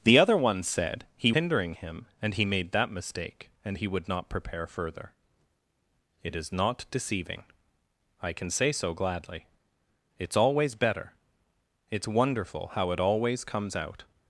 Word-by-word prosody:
The 115 +2 +11
other 230 - +9
one 110 - +3
said - - -1
he 120 - +5
hindering 155 - +2
him 80 +8 -12
and 105 -1 -1
he 110 - +4
made 95 -3 0
that - - +3
mistake - - -8
and 100 -1 -5
he 105 - -2
would 95 -2 -4
not 90 -2 -3
prepare 85 0 -6
further. 85 -2 -8 1.1
It - - -6
is 80 -1 -6
not 100 +7 0
deceiving. 105 -8 -4 0.8
I - - -3
can 90 - -7
say 115 - +4
so 140 - -1
gladly. 90 -1 -5 0.7
It's - - -4
always 140 -1 +5
better. 110 -3 0 0.8
It's 105 -2 -3
wonderful 115 -1 0
how 90 -1 0
it 90 - -1
always 120 +6 +2
comes 105 -2 -5
out. - - -6
100 Hz, 155 wpm, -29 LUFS, 90-120 Hz, 1.1 s, The